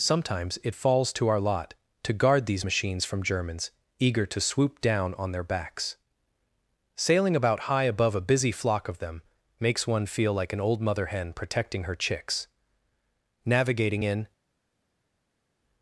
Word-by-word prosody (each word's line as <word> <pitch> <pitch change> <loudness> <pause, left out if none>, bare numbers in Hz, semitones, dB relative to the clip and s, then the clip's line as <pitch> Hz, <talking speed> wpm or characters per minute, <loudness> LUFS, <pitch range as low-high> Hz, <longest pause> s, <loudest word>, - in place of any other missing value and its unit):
Sometimes 95 - +1
it 115 -5 -3
falls 130 +2 +3
to 120 - 0
our 110 -2 +3
lot 100 -5 -2 0.3
to - - 0
guard 130 +4 +5
these 100 -3 -2
machines 95 -1 0
from 95 +1 -2
Germans 90 -3 -3 0.3
eager 120 -5 +3
to 100 - -5
swoop 140 +5 +2
down 95 -6 +1
on 95 -1 -5
their 90 0 -4
backs. 90 -1 -4 1.0
Sailing 180 +1 +4
about 120 -7 +3
high 135 -1 +1
above 115 -2 +2
a 100 - 0
busy 130 +5 +3
flock 105 0 -1
of 90 - -7
them 80 -2 -9 0.4
makes 115 +1 +1
one 110 -3 +1
feel 105 +1 0
like 95 +1 -3
an 105 - -3
old 110 +2 0
mother 105 -3 0
hen 90 -3 -5
protecting 95 +2 -4
her 90 -1 -5
chicks. - - -2 1.0
"NAVIGATING" 115 -4 +2
IN 105 +1 -1
105 Hz, 155 wpm, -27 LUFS, 95-120 Hz, 1.0 s, guard